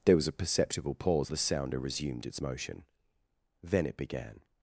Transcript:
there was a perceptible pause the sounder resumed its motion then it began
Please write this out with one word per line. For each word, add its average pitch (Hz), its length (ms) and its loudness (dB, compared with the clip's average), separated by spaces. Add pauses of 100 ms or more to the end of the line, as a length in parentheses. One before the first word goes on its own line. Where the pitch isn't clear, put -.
there 95 100 10
was 76 120 2
a 78 40 0
perceptible - 640 -2
pause 76 340 0
the 78 80 -4
sounder 65 420 -2
resumed 67 460 -4
its - 180 -8
motion 64 440 -6 (760)
then 85 240 2
it - 100 -6
began 60 440 -6 (220)